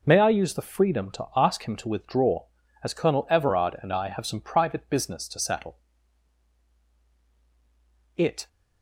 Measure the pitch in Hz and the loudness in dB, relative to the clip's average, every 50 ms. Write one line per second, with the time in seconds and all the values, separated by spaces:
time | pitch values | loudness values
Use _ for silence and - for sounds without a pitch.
0 | _ 147 156 196 214 220 226 202 190 156 - - - - - - 190 196 147 110 | _ 6 6 8 8 6 4 4 0 0 -2 -8 -10 -10 0 2 2 2 2 -2
1 | 95 101 - - 113 - - 131 139 180 - - - - 107 - - 110 107 101 | -4 -6 -8 -10 -12 -2 2 2 2 2 2 -2 -8 -8 -8 -6 -4 -6 -6 -6
2 | _ - - 131 131 117 85 85 - _ _ _ _ _ _ _ - 127 - - | _ -4 0 2 2 2 0 -2 -6 _ _ _ _ _ _ _ -10 -10 -8 0
3 | - 160 143 139 - - 165 165 143 135 95 90 87 87 - - - 95 92 92 | 0 2 2 0 0 0 0 2 2 2 2 2 0 0 -2 -8 -8 -6 -4 -4
4 | 98 98 - - 113 - - 107 - - - 165 165 160 - - _ _ 147 131 | -4 -6 -8 -8 -8 -8 -8 -8 -10 0 0 0 0 2 -4 -10 _ _ -2 -2
5 | - - 92 78 - - - 85 - - 95 - - - - _ _ _ _ _ | -2 -4 -10 -12 -12 -12 -8 -8 -6 -6 -6 -6 -8 -16 -18 _ _ _ _ _
6 | _ _ _ _ _ _ _ _ _ _ _ _ _ _ _ _ _ _ _ _ | _ _ _ _ _ _ _ _ _ _ _ _ _ _ _ _ _ _ _ _
7 | _ _ _ _ _ _ _ _ _ _ _ _ _ _ _ _ _ _ _ _ | _ _ _ _ _ _ _ _ _ _ _ _ _ _ _ _ _ _ _ _
8 | _ _ _ - 170 135 - - - _ _ _ _ _ _ _ | _ _ _ 0 0 0 0 -6 -16 _ _ _ _ _ _ _